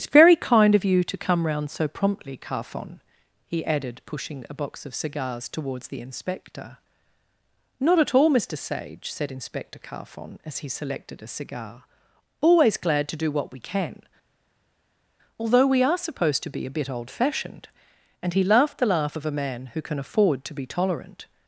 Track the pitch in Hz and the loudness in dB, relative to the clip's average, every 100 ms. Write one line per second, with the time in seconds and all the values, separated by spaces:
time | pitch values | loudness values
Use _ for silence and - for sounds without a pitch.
0 | - 294 330 339 - 233 208 208 196 185 | 8 8 10 8 6 6 6 4 4 2
1 | 180 - - 175 165 151 147 - 151 - | 2 -4 0 0 0 -2 -6 -2 -4 0
2 | 202 196 135 135 - 123 120 - - - | -2 -2 -8 -12 -8 -8 -6 -10 -10 -14
3 | _ _ _ _ _ 170 165 151 131 117 | _ _ _ _ _ -4 -2 -2 -4 -12
4 | - 147 - 139 - 135 147 - - - | -12 -10 -8 -10 -12 -8 -8 -8 -12 -8
5 | 151 143 131 120 - - 139 127 - 131 | -6 -6 -6 -6 -8 -8 -6 -8 -8 -12
6 | 123 - - 185 - - 110 127 _ _ | -10 -8 -8 -8 -10 -16 -16 -18 _ _
7 | _ _ _ _ _ _ _ _ 285 349 | _ _ _ _ _ _ _ _ 2 2
8 | 294 254 311 262 - 147 - 135 76 80 | 4 4 6 4 0 -8 -6 -8 -8 -12
9 | - - 143 131 - 135 - - - - | -12 -6 -6 -6 -8 -10 -10 -16 -14 -12
10 | - - - - 151 - 139 - 143 135 | -12 -14 -14 -14 -12 -10 -10 -8 -6 -8
11 | - - 117 - 139 123 110 120 _ _ | -10 -16 -12 -12 -10 -10 -10 -14 _ _
12 | _ _ _ _ 320 339 247 - 180 147 | _ _ _ _ 4 6 6 2 0 0
13 | 147 147 160 147 - 135 - 196 156 - | -2 -4 -2 -2 -6 -12 -6 -4 -4 -8
14 | _ _ _ _ _ _ _ _ _ _ | _ _ _ _ _ _ _ _ _ _
15 | _ _ _ - 226 247 269 262 254 359 | _ _ _ -6 4 4 6 4 2 0
16 | - - 160 135 143 135 131 147 143 123 | -4 0 0 0 -4 -6 -6 -4 -4 -6
17 | 120 - 277 - - - - _ _ _ | -8 -2 -2 0 -8 -14 -20 _ _ _
18 | _ _ 202 175 190 220 285 - 277 170 | _ _ 0 2 6 6 4 0 0 2
19 | 147 156 151 143 139 123 127 160 - 143 | 0 -2 -4 -4 -4 -6 -6 -8 -4 -6
20 | - - 202 131 - 139 131 - 190 160 | -2 2 2 2 -4 -8 -6 -2 -2 -2
21 | - - - _ | -8 -18 -20 _